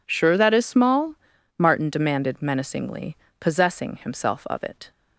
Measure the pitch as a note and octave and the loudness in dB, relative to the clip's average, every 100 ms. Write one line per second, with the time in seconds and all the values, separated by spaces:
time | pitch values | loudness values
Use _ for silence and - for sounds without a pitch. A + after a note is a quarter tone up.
0 | - - E3 F#3 G#3+ A3 A#3+ B3+ B3 C4+ | -8 0 2 4 4 4 2 2 4 2
1 | D#4+ D4+ _ _ _ - E3+ D3+ D3+ D3 | -2 -10 _ _ _ 0 2 2 0 0
2 | D3+ C#3 C3+ B2+ D3 C3 C3+ C#3 C3+ - | 0 0 -2 -4 -4 -2 -4 -6 -8 -8
3 | - - _ _ E3+ D#3 F3+ - B2+ - | -10 -14 _ _ -2 2 0 0 -10 -10
4 | A#2+ B2 A2+ A2 - - - - - _ | -10 -4 -4 -4 -6 -8 -8 -12 -20 _
5 | _ | _